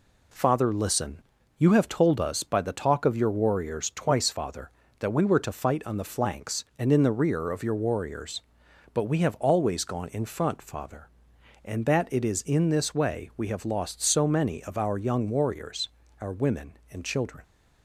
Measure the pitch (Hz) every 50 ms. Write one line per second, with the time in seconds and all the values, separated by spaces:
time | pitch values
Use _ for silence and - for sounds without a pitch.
0 | _ _ _ _ _ _ - - - 131 123 123 127 117 107 104 107 95 - -
1 | 80 71 73 - _ _ _ _ _ _ _ _ 151 175 208 226 - - - -
2 | 170 170 151 113 87 71 73 - - _ - 101 90 92 - - - 135 143 143
3 | - 143 113 117 117 110 101 104 110 110 101 95 82 76 80 78 - - _ -
4 | - 156 143 120 - - - 87 78 67 - - 64 - _ _ _ _ _ _
5 | - 101 110 143 190 202 185 135 - 117 101 - - 127 143 156 - 120 110 101
6 | 95 - - - 123 107 78 71 - - - - - _ _ - 123 127 147 147
7 | 143 127 110 117 151 170 104 80 80 85 87 92 - 113 110 104 110 117 117 104
8 | 90 71 - - 76 - - - _ _ _ _ _ _ - - - - _ 120
9 | 104 110 156 160 175 151 104 - - 131 165 180 151 107 90 82 - - 92 87
10 | 90 - - 104 113 - - - 170 147 - - - - - 78 69 65 - 76
11 | - _ _ _ _ _ _ _ _ - - _ - 101 110 113 113 143 151 165
12 | 170 - 135 123 117 113 101 - - - 143 156 170 165 151 151 147 - - 139
13 | 151 110 80 80 85 - - - 113 101 107 92 - 113 110 101 87 - - -
14 | - - - 151 151 151 151 160 156 107 80 - - - 95 113 107 104 101 101
15 | 101 123 123 127 113 104 113 139 147 131 - - - - - - - - _ _
16 | _ _ _ _ 107 98 92 95 135 143 107 76 69 69 - - _ _ - 92
17 | 87 - - 139 120 - - - - _ _ _ _ _ _ _